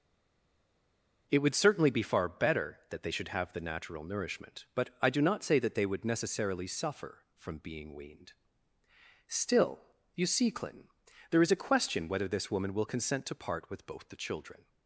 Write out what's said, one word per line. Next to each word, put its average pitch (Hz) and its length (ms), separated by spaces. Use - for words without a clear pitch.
It 143 100
would 143 140
certainly 165 360
be 110 120
far 95 260
better 85 520
that 82 120
they 85 80
should 85 200
have 90 220
the 85 80
natural 82 420
nourishment, 92 640
but 123 160
I 131 80
do 143 100
not 170 240
say 151 140
that 117 160
they 104 100
would 95 200
necessarily 104 640
suffer - 680
from 80 240
being 76 360
weaned. 76 380
Still, - 520
you 180 120
see, 233 240
Clinton, - 380
there 165 120
is 165 100
a 185 40
question 101 520
whether 95 200
this 95 220
woman 98 220
will 104 140
consent 131 400
to - 80
part - 340
with - 180
both - 220
the - 80
children." - 520